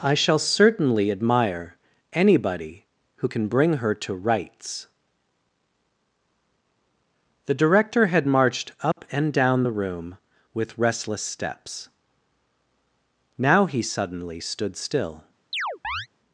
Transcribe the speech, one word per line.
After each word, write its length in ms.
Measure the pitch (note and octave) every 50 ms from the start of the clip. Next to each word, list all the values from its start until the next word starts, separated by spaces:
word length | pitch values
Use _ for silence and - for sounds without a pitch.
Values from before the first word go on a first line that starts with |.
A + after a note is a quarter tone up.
| -
I 120 | C#3 D3
shall 240 | D3 - - D#3 D3+
certainly 720 | - - - - G3+ A3+ A3 - D#3+ C3 A#2 G#2+ G2 G#2
admire 640 | G2+ F#2+ A2+ A#2 B2 B2 A#2+ G2+ F2 E2+ E2+ E2 - _ _ _ _ _ _ _
anybody 760 | - D#3+ F#3 G#3 F#3 C#3+ G#2 G2 F2+ E2+ E2 D#2 E2+ - _ _ _ _ _ _ _
who 100 | _ -
can 220 | B2 - A#2+ A2
bring 300 | G2+ A2+ B2+ D3+ F3 D#3+
her 160 | B2+ A#2 G#2+ G#2
to 180 | - - - G2+
rights." 760 | F#2 F#2 A2+ A2+ G#2 E2+ - _ _ - - - - - _ _ _ _ _ _ _ _ _ _ _ _ _ _ _ _ _ _ _ _ _ _ _ _ _ _ _ _ _ _ _ _ _ _ _ _ _ _ _ _ _ _ _ _ _ _ _ _ _ _ _ _
The 80 | - C#3
director 520 | C3 D#3 D#3 F3+ G#3 G#3+ G#3+ - A#3+ A3+
had 200 | F3 E3+ E3+ C#3
marched 460 | C#3 C3+ C3 C3 B2 B2+ - - - - _ -
up 220 | D3+ E3+ - - _
and 240 | - C#3 D3+ D3+ C3+
down 300 | C#3+ C3 B2+ C3 B2+
the 100 | B2+ B2
room 460 | A2 G#2 G2 F#2+ F2+ F2 E2 F2 F#2+ - _ _ _ _ _ _ _
with 240 | A2+ A2 A2 -
restless 440 | - A#2 A#2 A2+ - - A2 G#2+ F#2+
steps. 640 | - - - - G2+ D#2 - _ _ - - - - _ _ _ _ _ _ _ _ _ _ _ _ _ _ _ _ _ _ _ _ _ _ _ _ _ _ _ _ _ _
Now 300 | - B2 C#3 D#3+ G3 G3
he 140 | E3 C3+ A#2+
suddenly 600 | G2+ - - - G2+ F2+ F2+ F2 F2 F2 E2 E2
stood 340 | - - - - G#2+ G2 F#2
still. 500 | - - - - C#3 G#2 E2 D#2 D#2+ _ _ _ _ _ _ - - C6+ A#5 D5 - - A#5+ C6+ - C6+ _ _ _ _ _